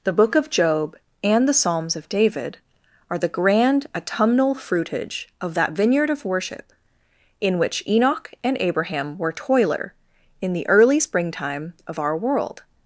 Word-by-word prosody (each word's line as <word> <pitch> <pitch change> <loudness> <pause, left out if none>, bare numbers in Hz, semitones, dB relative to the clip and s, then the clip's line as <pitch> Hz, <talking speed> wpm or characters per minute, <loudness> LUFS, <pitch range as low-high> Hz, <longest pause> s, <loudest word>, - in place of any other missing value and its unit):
The 190 - 0
Book 215 +4 +4
of 310 -1 +2
Job 155 - +1 0.3
and 225 +6 +4
the 285 - +3
Psalms 165 - +2
of 160 -1 -12
David 215 +1 0 0.5
are 175 - -2
the 175 - 0
grand 230 - +2
autumnal 250 +5 +1
fruitage 180 -10 -4
of 180 -2 -6
that 165 -2 +1
vineyard 255 - +2
of 295 -1 -2
worship 185 -2 -5 0.7
in 190 -3 0
which - - -1
Enoch 245 +8 +1
and 255 +2 -1
Abraham 160 -4 -2
were 165 -3 -3
toiler 265 - 0 0.5
in 185 -2 -3
the 170 - -4
early 235 +9 +7
springtime 170 - -3
of - - -10
our 150 0 -1
world. 255 - -3
195 Hz, 155 wpm, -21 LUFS, 165-255 Hz, 0.7 s, early